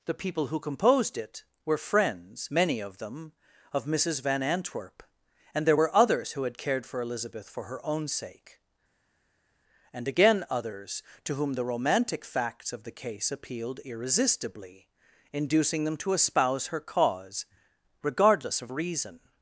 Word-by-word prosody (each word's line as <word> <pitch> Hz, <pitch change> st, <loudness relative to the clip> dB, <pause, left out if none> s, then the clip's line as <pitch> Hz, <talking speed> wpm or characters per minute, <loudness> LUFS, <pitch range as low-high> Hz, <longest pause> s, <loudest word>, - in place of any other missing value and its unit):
The 165 Hz, -, -2 dB
people 165 Hz, -6 st, -3 dB
who 155 Hz, +3 st, -3 dB
composed 220 Hz, -, +3 dB
it 445 Hz, -1 st, -8 dB, 0.2 s
were 155 Hz, -1 st, +1 dB
friends, 105 Hz, -, 0 dB
many 165 Hz, -4 st, +2 dB
of 100 Hz, -2 st, -9 dB
them, 150 Hz, +10 st, -11 dB, 0.4 s
of 140 Hz, -, -2 dB
Missus 155 Hz, 0 st, +1 dB
Van 135 Hz, 0 st, 0 dB
Antwerp, 170 Hz, +7 st, -4 dB, 0.5 s
and 150 Hz, +1 st, -2 dB
there 155 Hz, -2 st, +7 dB
were 155 Hz, +1 st, +3 dB
others 225 Hz, +2 st, +5 dB
who 135 Hz, -4 st, -4 dB
had 120 Hz, -1 st, -4 dB
cared 135 Hz, -3 st, -2 dB
for 125 Hz, -, -5 dB
Elizabeth 120 Hz, -4 st, -6 dB
for -, -, -9 dB
her 130 Hz, -, -10 dB
own 155 Hz, 0 st, -2 dB
sake, -, -, -6 dB, 1.3 s
and 125 Hz, +1 st, -9 dB
again 195 Hz, +6 st, +6 dB
others 110 Hz, -6 st, -5 dB, 0.2 s
to 145 Hz, -, -2 dB
whom 140 Hz, -1 st, -2 dB
the 125 Hz, -1 st, -2 dB
romantic 130 Hz, -, +1 dB
facts 120 Hz, -2 st, -4 dB
of 120 Hz, -3 st, -10 dB
the 115 Hz, -, -11 dB
case 110 Hz, -2 st, -4 dB
appealed 130 Hz, -2 st, -7 dB
irresistibly, 115 Hz, -, 0 dB, 0.4 s
inducing 155 Hz, +1 st, +2 dB
them 155 Hz, 0 st, -2 dB
to 190 Hz, +5 st, -2 dB
espouse 135 Hz, -6 st, +4 dB
her -, -, -5 dB
cause 95 Hz, +2 st, 0 dB, 0.6 s
regardless 200 Hz, +7 st, +4 dB
of 125 Hz, +1 st, -11 dB
reason. 155 Hz, -, -4 dB
140 Hz, 150 wpm, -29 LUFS, 120-160 Hz, 1.3 s, there